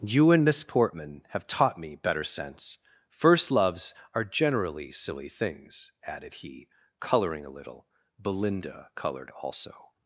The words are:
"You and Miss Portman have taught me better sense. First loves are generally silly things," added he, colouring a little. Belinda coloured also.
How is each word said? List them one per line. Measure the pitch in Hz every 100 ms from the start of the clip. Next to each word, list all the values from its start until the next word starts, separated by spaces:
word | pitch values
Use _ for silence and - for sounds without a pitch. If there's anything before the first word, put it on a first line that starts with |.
"You | 104 127 156
and | 165
Miss | 151 147
Portman | - - 110 82 73 71 _
have | - -
taught | - 135 -
me | 80 76
better | 90 78
sense. | 76 - 71 67 - - _ _ _
First | _ 160 170 -
loves | 127 95 87 - - -
are | 117
generally | 107 - 151 127 90 76 69
silly | - - 71 73
things," | - 107 71 73 - - _
added | - 76 71
he, | - 76 67 - _ _ _
colouring | - 123 92 78 71
a |
little. | 69 62 62 _ _ _ _
Belinda | 101 95 104 98 71 67 -
coloured | - - 65 65
also. | - 67 - - - - _